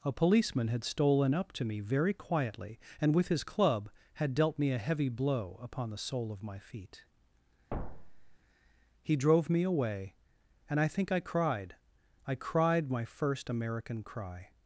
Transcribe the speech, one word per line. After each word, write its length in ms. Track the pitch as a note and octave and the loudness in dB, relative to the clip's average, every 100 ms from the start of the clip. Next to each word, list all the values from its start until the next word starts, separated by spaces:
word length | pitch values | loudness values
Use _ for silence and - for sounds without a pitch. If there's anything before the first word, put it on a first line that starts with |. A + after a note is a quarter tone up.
A 80 | C#3+ | -4
policeman 580 | - E3+ A3 G#3+ C3 A2+ | 2 4 4 4 0 0
had 140 | A#2+ | -2
stolen 500 | - - C#3+ C#3 C3+ | -4 2 4 4 4
up 180 | D#3 G3 | 2 -2
to 120 | - | -4
me 140 | A2+ G#2+ | -4 -4
very 340 | G2+ C3+ F3 | -2 0 0
quietly 680 | G3 - E3 B2 G2+ F#2+ A#2 - - | -2 -2 -2 -2 -4 -10 -12 -18 0
and 140 | D3+ | 4
with 140 | D#3 F3+ | 4 4
his 160 | D#3+ | 0
club 460 | - - F#3 A2 G#2 - _ | 0 2 4 4 -4 -16 _
had 180 | - D3 | -4 0
dealt 240 | B2+ D#3 - | 4 2 2
me 140 | C#3+ | 0
a 60 | B2+ | 0
heavy 320 | G2+ D#3 C#3 | -2 0 0
blow 500 | A2+ C#3 C3 G2+ - | 0 0 0 -2 -10
upon 280 | A#2+ - A#2 | -10 -6 -6
the 80 | G#2+ | -6
sole 340 | - B2+ A2+ | -4 -4 -4
of 120 | G2+ | -6
my 140 | G#2+ G2 | -8 -10
feet. 480 | - A2+ F2+ - _ _ _ _ _ _ _ - - - - - - - _ _ _ _ _ _ | -12 -14 -14 -18 _ _ _ _ _ _ _ -6 -4 -8 -12 -14 -18 -20 _ _ _ _ _ _
He 140 | - D3+ | -2 2
drove 320 | C#3+ E3+ D3+ | 6 4 4
me 140 | E3+ | 2
away, 520 | F#3 E3 A#2 G2+ F#2+ _ _ _ _ _ _ | 2 0 0 -2 -8 _ _ _ _ _ _
and 100 | D3 | 0
I 80 | D#3 | 2
think 240 | - F#3+ | 0 0
I 100 | F#3 | -2
cried; 540 | - E3+ E3 A2+ F#2 - _ _ _ _ - | 0 0 0 -2 -6 -14 _ _ _ _ -6
I 80 | |
cried 560 | C3 - E3 E3 E3+ C#3+ | -6 0 2 4 2 0
my 140 | B2 | -4
first 440 | A2+ - C#3+ C3+ - | -4 -2 -2 -2 -4
American 540 | A#2 A2+ A2+ - A2+ | -2 -2 -4 -6 -8
cry. 460 | G#2 A#2 F#2+ F2+ F#2 _ | -8 -10 -8 -10 -16 _